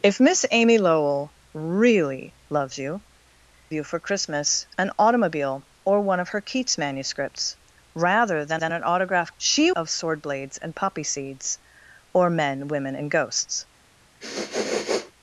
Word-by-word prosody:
If 200 +2 +5
Miss 285 +1 +6
Amy 230 0 +7
Lowell 150 -5 +2 0.2
really 165 - +2 0.2
loves 145 -3 -2
you 145 +9 -7 0.7
you 155 -1 -3
for 170 +4 -6
Christmas 160 -6 0
an 185 +2 0
automobile 160 - +2 0.2
or 200 +1 +3
one 195 -3 +1
of 180 - -4
her 210 - -3
Keats 255 +3 -1
manuscripts, 140 -3 -4 0.4
rather 175 -2 +2
than 160 +2 -3
than 160 0 -2
an 170 - -4
autographed 180 0 +1
she 315 +5 +4
of 160 - -3
"Sword 160 -3 -2
Blades 135 -3 -7
and 160 0 -11
Poppy 195 -6 -3
Seeds," 135 -2 -4 0.5
or 180 -1 +5
"Men, 140 -4 -1
Women, 135 -2 -4
and 145 0 -7
Ghosts." - - 0
165 Hz, 140 wpm, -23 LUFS, 145-195 Hz, 0.7 s, Amy